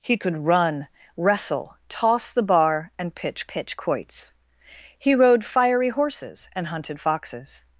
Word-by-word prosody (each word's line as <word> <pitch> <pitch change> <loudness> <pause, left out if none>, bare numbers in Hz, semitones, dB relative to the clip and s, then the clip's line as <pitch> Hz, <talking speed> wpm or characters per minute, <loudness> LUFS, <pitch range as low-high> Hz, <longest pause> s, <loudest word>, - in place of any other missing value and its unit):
He 240 - +1
could 185 -5 -3
run, 160 -2 +1 0.3
wrestle, 200 +4 +1
toss 230 +1 +1
the 240 - +2
bar, 160 -2 +2
and 175 -2 -7
pitch - - -5
pitch - - -6
quoits. - - -2 0.6
He 275 -1 +3
rode 245 -4 +6
fiery 250 0 +2
horses 290 +3 -2
and 185 -2 -5
hunted 155 -2 -7
foxes. 150 - -3
180 Hz, 140 wpm, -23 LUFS, 160-245 Hz, 0.6 s, rode